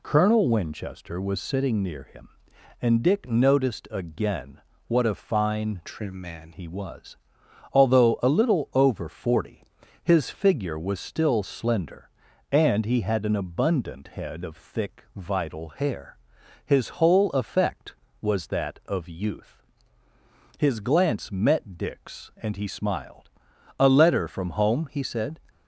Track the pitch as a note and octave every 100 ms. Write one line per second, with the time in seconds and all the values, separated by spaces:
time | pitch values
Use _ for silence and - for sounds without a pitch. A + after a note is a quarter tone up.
0 | - D3 F#3+ A#3 D3+ A2+ E2 D2+ D2 C#2
1 | - F2+ G2 G2 - C3+ C3+ A2 F#2+ C#2+
2 | - A#1+ - _ _ _ - - A#2+ A#2
3 | E3 G3 - A#2 C3 C#3+ C3 - - G#2
4 | F2 D2+ G#2 E2+ C2+ C2+ _ _ _ A#2+
5 | A#2 G2 - G#2+ G#2+ G#2+ G#2+ G2 - -
6 | G2+ F#2+ F2+ D#2+ D#2+ D#2+ E2+ F#2 F#2 B1+
7 | - - _ _ _ - - C3+ C3 B2+
8 | A#2 A#2 B2+ E3 B3 F3+ - C3 C#3 A2+
9 | E2 - A#2+ B2 D2 - _ _ - _
10 | - E3+ - - G3 D3+ F2+ D#2 F2 G2
11 | - - D#3+ A#2 G2 - A#2 A2 D#2+ -
12 | - _ _ _ _ D3 D#3 G#2+ G#2+ B2
13 | F#2 A2+ G#2 G#2 F#2 E2+ C#3 E3 F#2+ B1+
14 | - - D#2 D#2 E2+ E2 - A#2 G2+ -
15 | _ G2+ F2+ F#2+ D#2+ D#2+ D#2+ - C#3+ D#2
16 | C#2 - _ _ - - _ C#3 A2+ -
17 | E3 F#3 G#3 C3+ B2 - D3+ - - _
18 | _ _ G#2 G2+ - F2+ D2+ - - G2
19 | D#2+ E2 G#2 E2 - _ _ _ _ _
20 | _ _ _ _ _ _ C#3+ A2+ G#2 D#3+
21 | F#3 A2+ - F#2+ A#2 D#3 G#2 F2 F#2 -
22 | - - - - A2 G2+ G#2 - G#2 F#2
23 | - - _ _ _ _ - - C3+ C3+
24 | E3 B2+ E2 - F2+ E2 G#2+ B2+ D3+ C#3+
25 | C3 A2+ A2+ D#3+ _ _